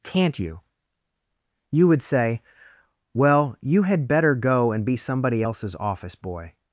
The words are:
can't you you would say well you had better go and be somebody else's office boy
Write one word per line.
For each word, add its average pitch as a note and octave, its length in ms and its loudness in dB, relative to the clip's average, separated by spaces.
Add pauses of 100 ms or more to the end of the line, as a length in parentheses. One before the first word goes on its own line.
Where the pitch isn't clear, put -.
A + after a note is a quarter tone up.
can't F3+ 360 -2
you D#2+ 220 -8 (1080)
you E3 160 4
would D#3 140 4
say A#2 400 -2 (720)
well C#3+ 480 2
you F3 220 2
had F3+ 240 0
better D3+ 280 4
go B2 360 2
and G#2+ 140 -2
be B2+ 100 0
somebody B2+ 480 -2
else's A2 360 -4
office F#2+ 380 -6
boy E2+ 400 -12 (180)